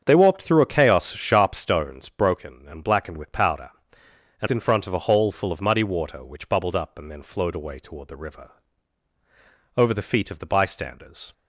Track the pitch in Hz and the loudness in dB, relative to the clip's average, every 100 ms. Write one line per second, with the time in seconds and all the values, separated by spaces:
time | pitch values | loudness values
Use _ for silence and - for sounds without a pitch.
0 | - 156 190 190 - 160 131 - 131 92 | 6 6 6 4 2 2 4 4 4 4
1 | - - - 107 98 - - 90 71 65 | 0 -8 2 4 4 0 -2 -2 -2 -10
2 | - - 98 90 76 64 71 80 80 104 | -20 -2 0 0 -8 -20 -18 -10 0 0
3 | - 80 76 - 95 71 64 _ _ _ | 0 -14 -12 -2 0 0 -10 _ _ _
4 | _ _ _ _ 107 120 - 110 98 90 | _ _ _ _ -4 -2 0 -2 -2 -6
5 | - 107 107 - 98 82 98 110 107 87 | 2 2 2 -4 -6 -2 0 0 0 -4
6 | 78 69 65 - - 98 90 87 78 - | -6 -10 -16 -16 -4 -2 -2 -4 -6 -12
7 | 76 73 73 101 87 80 76 67 - 73 | -16 -16 -12 -4 -4 -4 -10 -14 -14 -16
8 | 71 73 78 - 71 _ _ _ _ _ | -16 -14 -14 -16 -20 _ _ _ _ _
9 | _ _ _ _ _ _ _ - 120 104 | _ _ _ _ _ _ _ 0 0 0
10 | - 117 95 87 - 98 98 - 65 64 | -2 -4 -4 -10 -2 0 0 -4 -12 -14
11 | - - - _ | -20 -16 -16 _